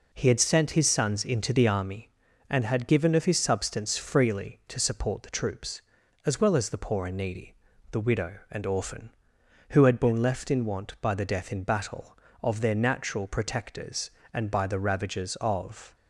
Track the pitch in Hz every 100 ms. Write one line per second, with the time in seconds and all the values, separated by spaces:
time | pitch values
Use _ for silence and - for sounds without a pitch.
0 | _ - 131 120 - 160 151 160 147 -
1 | 107 104 - 117 - 123 117 101 95 101
2 | - _ _ _ _ 139 113 127 123 151
3 | 165 160 185 165 - 113 - 113 107 -
4 | - 143 120 98 101 - - 131 - -
5 | 117 98 - - 113 - - - _ _
6 | _ _ - 135 214 165 - - - 101
7 | 92 95 95 90 - _ _ _ - 117
8 | 113 107 85 - - 107 98 95 - -
9 | 113 _ _ _ _ _ _ 151 131 123
10 | 123 113 123 127 - 131 113 98 98 -
11 | 113 98 98 95 - 101 95 107 - -
12 | - - - - 127 107 113 107 123 131
13 | - 110 98 - 104 123 - - - -
14 | - _ - 139 107 101 98 98 101 95
15 | 98 - 92 - 113 95 101 110 - _